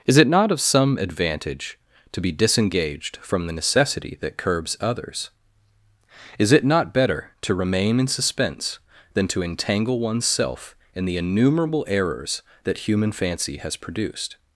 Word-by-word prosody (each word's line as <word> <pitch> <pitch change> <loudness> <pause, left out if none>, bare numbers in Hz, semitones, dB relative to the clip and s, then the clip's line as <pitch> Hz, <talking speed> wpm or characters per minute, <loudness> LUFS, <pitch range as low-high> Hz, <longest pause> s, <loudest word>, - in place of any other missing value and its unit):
Is - - +6
it 155 - +10
not 195 +5 +5
of 175 - +1
some 135 -1 +5
advantage 85 -4 -4 0.3
to - - -6
be 90 0 -1
disengaged 95 -6 +1
from 90 -4 -3
the 85 - -6
necessity 80 -1 +1
that - - -7
curbs 85 -3 -2
others? - - -4 1.1
Is 105 +4 +4
it 150 - +8
not 160 +6 +3
better 130 0 +1
to - - 0
remain 95 +5 +1
in 130 - +2
suspense 130 -1 -1 0.3
than 100 -1 +1
to 95 - -1
entangle 105 +8 -1
one's 115 0 -1
self - - 0 0.2
in 95 0 -4
the 90 -1 -2
innumerable 140 - +2
errors 100 -2 -2 0.2
that - - -3
human 105 0 0
fancy 90 -5 -3
has - - -6
produced? - - -6
105 Hz, 155 wpm, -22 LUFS, 90-130 Hz, 1.1 s, it